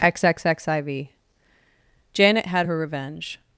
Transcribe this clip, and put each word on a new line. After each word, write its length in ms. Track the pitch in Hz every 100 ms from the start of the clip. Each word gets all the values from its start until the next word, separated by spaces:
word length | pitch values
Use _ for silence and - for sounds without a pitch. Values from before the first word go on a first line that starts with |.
X 220 | 170 -
X 200 | 180 165 175
X 200 | 160 -
I 140 | 156
V 300 | 143 139 139 _ _ _ _ _ _ _ _ _ _
Janet 360 | - 202 220 180
had 180 | 180 170
her 100 | 160
revenge. 640 | 156 147 135 160 165 - _